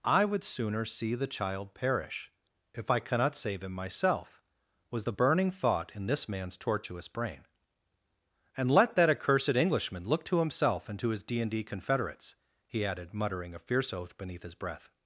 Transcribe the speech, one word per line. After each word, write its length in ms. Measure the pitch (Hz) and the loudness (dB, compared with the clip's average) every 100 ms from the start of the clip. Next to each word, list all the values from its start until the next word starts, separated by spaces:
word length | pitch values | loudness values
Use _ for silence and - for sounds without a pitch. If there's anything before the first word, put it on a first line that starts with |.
"I 220 | - 156 | 4 4
would 180 | 208 202 | 4 0
sooner 400 | - - 110 107 | -4 -4 -2 -2
see 300 | 110 - 113 | -2 -4 -2
the 140 | 117 139 | -2 -2
child 460 | - 95 95 98 | -2 -2 -2 -8
perish, 580 | - 131 113 78 - - _ _ _ _ | -4 0 0 -2 -10 -12 _ _ _ _
if 160 | - 107 | -10 0
I 100 | 120 | 0
cannot 360 | - 117 139 | 2 2 2
save 280 | 143 110 98 | 0 -4 -4
him 80 | 95 | -6
myself," 720 | 92 95 - 190 113 - - _ _ _ _ _ | -6 -4 0 2 0 -4 -20 _ _ _ _ _
was 160 | 117 | -4
the 100 | 113 | -4
burning 400 | 101 127 170 190 | 2 4 4 2
thought 440 | 185 127 87 85 | 2 2 2 -2
in 120 | 104 98 | -6 -2
this 220 | 143 - | -2 -2
man's 280 | 98 90 - | -4 -4 -4
tortuous 520 | - 107 - 87 - | -2 -2 -2 -10 -8
brain. 360 | - 117 69 - _ _ _ _ _ _ _ _ _ _ - | -6 -6 -6 -18 _ _ _ _ _ _ _ _ _ _ -2
"And 140 | 127 | 4
let 240 | 160 233 | 6 6
that 140 | - 165 | 6 4
accursed 400 | 143 - 139 - | 4 4 4 4
Englishman 560 | 123 185 127 - 92 | 2 4 2 -2 -6
look 200 | 95 160 | 0 0
to 140 | - 170 | 2 0
himself 500 | 160 - 139 90 - | 0 2 2 2 -4
and 100 | 101 | -4
to 100 | 117 | -2
his 140 | 107 | -2
d 180 | - 117 | -2 -2
and 100 | 113 | 0
d 120 | 110 | -2
confederates," 720 | 107 104 - 135 90 - - - _ _ _ | -4 -6 -2 0 0 -6 -16 -18 _ _ _
he 180 | 113 | -2
added, 280 | 101 90 85 | -2 -2 -6
muttering 420 | 104 104 92 87 | -2 -2 -2 -6
a 40 | 85 | -12
fierce 340 | - 127 127 | 0 0 0
oath 240 | 95 90 - | -4 -8 -8
beneath 260 | 92 87 | -10 -8
his 120 | 87 | -12
breath. 360 | 85 90 80 - _ | -8 -8 -8 -14 _